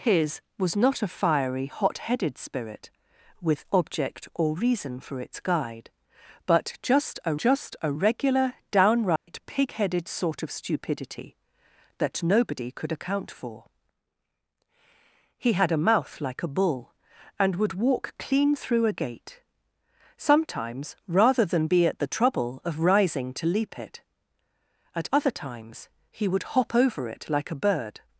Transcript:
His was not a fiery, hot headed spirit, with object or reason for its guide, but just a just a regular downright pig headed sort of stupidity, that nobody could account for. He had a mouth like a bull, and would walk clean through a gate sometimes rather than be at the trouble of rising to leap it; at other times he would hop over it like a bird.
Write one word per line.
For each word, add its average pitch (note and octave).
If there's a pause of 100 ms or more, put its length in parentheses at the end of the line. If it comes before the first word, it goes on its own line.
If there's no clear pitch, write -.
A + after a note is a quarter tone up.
His E3 (160)
was F3+
not B3
a G3+
fiery, C3+
hot -
headed G#3+
spirit, A2+ (500)
with D#3+
object -
or D#3
reason F#3+
for C3
its -
guide, A#2+ (560)
but -
just -
a D#3
just B3
a D3
regular B3+ (180)
downright G3+
pig -
headed F3
sort -
of D#3
stupidity, - (600)
that -
nobody E3+
could -
account F#3+
for. A2+ (1700)
He A#3+
had F#3
a D#3
mouth -
like C3
a D3
bull, C#3+ (460)
and F#3+
would F3+
walk A#3+
clean C#4+
through A#3
a G#3+
gate - (800)
sometimes C#3+ (100)
rather G#3+
than E3
be F3
at -
the C#3
trouble C3+
of D3+
rising E3
to -
leap G3+
it; - (960)
at E3
other C#4
times A#2 (220)
he -
would F#3+
hop -
over D3
it -
like D3
a C#3
bird. C#3 (200)